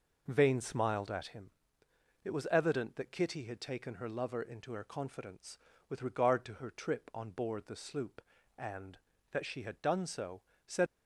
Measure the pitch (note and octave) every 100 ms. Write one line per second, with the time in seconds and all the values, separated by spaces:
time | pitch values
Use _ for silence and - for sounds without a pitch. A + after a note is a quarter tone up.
0 | _ _ - C3+ C#3+ B2+ - A#2+ A2 G#2+
1 | G2+ G2 - A2+ F#2+ _ _ _ _ _
2 | _ _ - D#3 B2+ D#3+ D#3+ C3+ A#2 -
3 | - - E3+ D#3+ A2+ A#2 - B2+ B2+ G2+
4 | A#2 A2+ B2 A#2+ - A#2 B2+ A2 G#2 -
5 | C#3 - G#2 F#2 - - _ _ _ C3+
6 | B2+ B2 B2 B2+ - G#2+ B2 - - D3+
7 | - A2+ A2+ G2+ A#2 A2 - A2+ - D3
8 | A2 - _ _ _ - A#2+ G2 F#2+ F#2
9 | _ _ _ D3 E3+ C#3+ A2 - C#3+ F#3
10 | F3 - F#2+ F#2 _ _ _ - F3 _